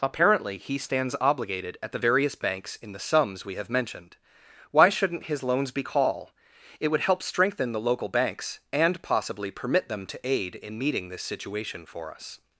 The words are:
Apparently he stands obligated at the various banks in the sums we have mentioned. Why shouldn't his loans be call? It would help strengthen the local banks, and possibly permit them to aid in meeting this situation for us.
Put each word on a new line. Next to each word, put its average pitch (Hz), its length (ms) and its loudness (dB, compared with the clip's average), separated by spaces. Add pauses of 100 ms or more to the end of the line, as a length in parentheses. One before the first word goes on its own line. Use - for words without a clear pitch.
Apparently 135 560 2
he 139 200 -4
stands 131 440 0
obligated 98 640 0
at 113 80 -8
the 117 80 -4
various 127 380 4
banks 95 420 -4
in 104 160 -12
the 98 60 -12
sums 117 460 2
we 95 100 -6
have 98 140 -6
mentioned. 110 480 -4 (540)
Why 160 180 8
shouldn't 175 360 -2
his 147 180 -2
loans 131 280 0
be 139 120 -2
call? 131 500 0 (480)
It 160 100 0
would 151 120 2
help - 220 2
strengthen 180 480 0
the 113 80 0
local 117 300 0
banks, 117 500 -2 (120)
and 165 300 2
possibly 101 480 -2
permit 135 400 0
them 98 180 -4
to - 160 -12
aid 107 320 0
in 107 220 -10
meeting 117 320 -2
this 90 140 -10
situation 101 640 -8
for 80 280 -8
us. - 280 -16 (200)